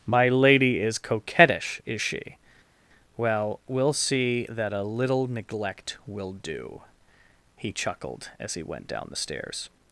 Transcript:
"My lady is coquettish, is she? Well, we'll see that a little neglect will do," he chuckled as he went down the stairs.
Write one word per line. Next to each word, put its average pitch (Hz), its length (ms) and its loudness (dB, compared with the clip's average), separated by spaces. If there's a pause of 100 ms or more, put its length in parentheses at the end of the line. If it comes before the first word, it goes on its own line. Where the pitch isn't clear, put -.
"My 123 240 4
lady 131 500 6
is 110 180 -2
coquettish, - 880 4
is 110 160 -6
she? - 380 -6 (760)
Well, 107 520 0
we'll 131 260 2
see 123 540 0
that 110 260 -4
a 101 100 -2
little 127 440 0
neglect 110 800 -6
will 98 280 -8
do," 73 480 -10 (760)
he 107 160 -6
chuckled - 580 -8 (100)
as - 160 -8
he 82 80 -8
went 76 240 -10
down - 240 -8
the - 60 -10
stairs. - 540 -8 (220)